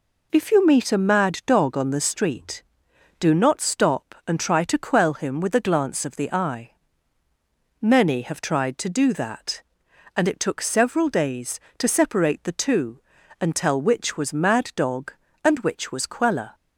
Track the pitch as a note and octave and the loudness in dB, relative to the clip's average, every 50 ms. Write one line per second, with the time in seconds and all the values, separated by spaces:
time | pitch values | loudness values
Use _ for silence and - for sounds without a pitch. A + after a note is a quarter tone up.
0 | _ _ _ _ _ _ - D#4 - - G#4+ G4+ G4 D#4+ D4 B3+ - - G#3+ G3 | _ _ _ _ _ _ 0 0 2 4 4 6 6 6 6 4 4 2 0 0
1 | F#3+ G3 G#3 G#3 G3 F#3+ E3+ - _ - C4 G#3+ D#3+ C3 - C#3+ C3+ C3+ C3+ C#3+ | 2 2 4 4 2 0 -2 -4 _ 2 4 4 4 2 0 -2 -2 -2 -2 -2
2 | - - - - A3 E3 A#2+ F#2+ - - - - _ _ _ _ _ _ _ _ | -2 -4 -2 -2 -2 -2 -2 -6 -12 -14 -14 -14 _ _ _ _ _ _ _ _
3 | _ _ _ _ - E3 D#3 E3 A3 C#4+ - - - - - - A3 E3 C3+ - | _ _ _ _ 2 2 4 6 4 4 2 2 -4 -6 0 0 2 2 2 -2
4 | _ _ - - _ - E3+ D#3 - - F3 D#3+ E3+ - - D4 - - - A#3 | _ _ -20 -14 _ -6 -4 -4 0 0 0 0 2 0 -2 -4 -2 2 2 4
5 | F3+ D#3 C#3+ - - C3+ C3 D3+ F3+ F#3+ F3+ B3 - G3+ F3 D3+ C#3 C3 - - | 4 4 0 -2 -6 -4 -4 -4 -4 0 -2 0 0 2 0 0 0 -2 -6 -8
6 | - C#3+ - - D3 - - F#3 F#3 D#3 B2+ A2+ A#2 _ _ _ _ _ _ _ | -8 -8 -6 -6 -6 -4 -2 -4 -2 -4 -6 -8 -12 _ _ _ _ _ _ _
7 | _ _ _ _ _ _ _ _ _ _ _ _ _ _ _ _ - G#3+ B3+ C4 | _ _ _ _ _ _ _ _ _ _ _ _ _ _ _ _ 2 4 4 4
8 | A3 D#3+ C3+ B2 A#2+ - D#3+ - - - E3 C#3 C3 C3 C3 - - G3 F3+ B3 | 4 2 0 -2 -4 -8 -10 -10 -4 -2 -2 0 0 -2 -4 -6 -8 -4 0 2
9 | C#4 C4+ G3+ - B2+ A2 A2 - _ - - - _ _ _ _ _ _ _ _ | 2 2 0 -2 -6 -6 -8 -12 _ -10 -10 -10 _ _ _ _ _ _ _ _
10 | _ - _ - F3+ F#3 - _ - G#3 - - - - - A3 A#3 A#3+ - D#4+ | _ -8 _ -2 -2 -2 -2 _ -6 -6 -6 -6 -8 -2 2 2 2 2 2 -2
11 | E4 D4 - F#3 D3+ C3+ B2+ B2 A#2+ - - - _ _ _ _ - A#3 - - | -2 0 0 -2 -2 -2 -4 -8 -10 -10 -12 -12 _ _ _ _ -4 -2 2 2
12 | D#4 - - G3 E3 D3+ D3+ - _ - F3 - - - C4 F#3 C3 A2+ A#2 _ | 0 2 2 0 2 2 0 -2 _ -8 -6 -4 -2 0 0 0 -2 -4 -10 _
13 | _ _ _ _ _ _ - _ F#3 E3 D#3 - - D#3+ C#3 C#3 C#3 G3+ A#3+ - | _ _ _ _ _ _ -8 _ -2 -2 -2 0 0 0 0 2 2 0 0 0
14 | - - - - D3 - - D3 E3 F#3+ A3 B3 A#3+ - _ - D3+ B2+ B2+ C3 | -2 -8 -6 -6 -6 -4 -2 0 0 2 2 0 0 -4 _ -2 -2 -2 -2 -6
15 | C3+ - - _ _ _ _ _ - D4+ D#4 C#4 - D#3+ - - - - - C3 | -10 -14 -20 _ _ _ _ _ 0 2 2 2 -2 -4 -4 -4 -10 -8 -6 -8
16 | - - - - A#3+ A#3 F#3+ B2+ A2 G#2+ - _ _ _ _ | -8 -8 -4 0 0 0 0 -2 -6 -10 -16 _ _ _ _